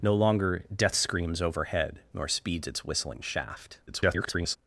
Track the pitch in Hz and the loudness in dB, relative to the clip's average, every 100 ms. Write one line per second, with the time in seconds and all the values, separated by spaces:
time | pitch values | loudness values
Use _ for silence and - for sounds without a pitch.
0 | 104 104 107 107 95 87 - 101 104 - | 4 6 6 4 2 0 -4 2 2 2
1 | - 90 82 82 85 80 78 87 76 - | 0 0 -2 0 0 0 0 0 -2 -4
2 | _ 90 76 - - 85 - - - 76 | _ -8 -4 -2 -2 -4 -4 -6 -4 -4
3 | 73 57 - - 69 - - - - - | -4 -8 -6 -4 -6 -12 -14 -20 -12 2
4 | 92 87 - 87 85 - | 2 2 -2 -2 -2 -4